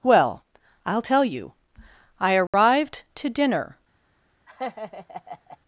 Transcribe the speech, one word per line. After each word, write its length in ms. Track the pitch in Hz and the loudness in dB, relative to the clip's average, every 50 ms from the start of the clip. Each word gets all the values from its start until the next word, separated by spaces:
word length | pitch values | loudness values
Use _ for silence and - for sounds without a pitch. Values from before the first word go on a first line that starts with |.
| - | 6
Well, 400 | 254 240 185 143 117 - - _ _ _ - _ _ _ _ _ | 6 6 6 4 2 -4 -10 _ _ _ -20 _ _ _ _ _
I'll 160 | 160 190 233 | -4 -4 -4
tell 240 | 226 - 262 277 277 | -2 2 2 2 2
you. 280 | 233 139 123 98 - _ _ _ _ _ - - - - _ _ _ _ _ | 0 -2 -8 -10 -12 _ _ _ _ _ -20 -20 -20 -20 _ _ _ _ _
I 160 | 196 185 190 | -2 0 2
arrived 640 | 190 185 175 - 196 214 233 254 285 302 - - - _ _ _ | 2 0 2 2 2 4 4 4 2 0 -4 -8 -20 _ _ _
to 140 | - - 285 | -8 -8 -6
dinner. 500 | 226 - 285 277 208 151 - - - _ _ _ _ _ _ _ _ _ _ _ _ _ _ - - _ 262 240 - 226 220 202 - 180 180 _ - - _ - 226 _ _ _ 185 _ _ | -2 0 0 0 0 -2 -4 -8 -14 _ _ _ _ _ _ _ _ _ _ _ _ _ _ -20 -14 _ -12 -12 -10 -12 -16 -16 -16 -20 -20 _ -20 -20 _ -18 -20 _ _ _ -20 _ _